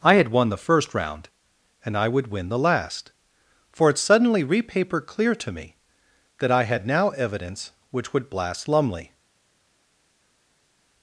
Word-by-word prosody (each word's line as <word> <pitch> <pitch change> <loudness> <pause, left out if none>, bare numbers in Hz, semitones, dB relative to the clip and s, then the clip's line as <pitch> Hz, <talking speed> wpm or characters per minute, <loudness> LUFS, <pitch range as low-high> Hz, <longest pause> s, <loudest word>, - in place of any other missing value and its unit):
I 180 +4 +9
had 180 - +5
won 125 0 +3
the 100 - -4
first 165 -7 +1
round, 75 -7 -5 0.6
and 110 - -5
I 105 +2 +1
would 135 +3 -1
win 100 -4 -7
the 120 - -2
last, 170 +5 0 0.6
for 160 - +3
it 145 0 +1
suddenly 215 0 +5
repaper 185 - -1
clear 225 +2 0
to - - -8
me 80 -3 -14 0.6
that 130 - 0
I 125 0 +5
had 115 -3 -3
now 175 +10 +3
evidence 105 - -6 0.2
which 125 -2 -6
would 140 -4 -2
blast 90 - -6
Lumley. 140 - 0
125 Hz, 150 wpm, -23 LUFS, 105-165 Hz, 0.6 s, I